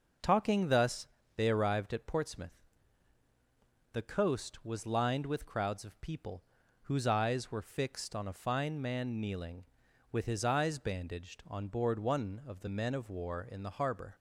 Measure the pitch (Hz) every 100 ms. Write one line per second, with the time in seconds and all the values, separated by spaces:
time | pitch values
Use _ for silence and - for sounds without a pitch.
0 | _ _ - 208 - 202 165 127 120 -
1 | - _ _ - 113 110 104 104 101 113
2 | - 160 151 - 85 - - _ _ _
3 | _ _ _ _ _ _ _ _ _ 117
4 | - - 202 127 - - 113 113 113 113
5 | 120 131 143 151 - 113 101 104 107 -
6 | - 160 - 90 _ _ _ _ - 139
7 | 123 107 113 127 - 110 - - 131 -
8 | - 107 101 95 123 127 147 156 127 123
9 | 127 113 107 92 85 87 - _ _ _
10 | _ 117 113 110 120 139 160 147 110 92
11 | 87 87 90 - - 101 101 117 120 110
12 | 110 143 101 104 139 92 101 98 117 135
13 | 107 92 87 87 - 98 104 - 139 104
14 | 92 -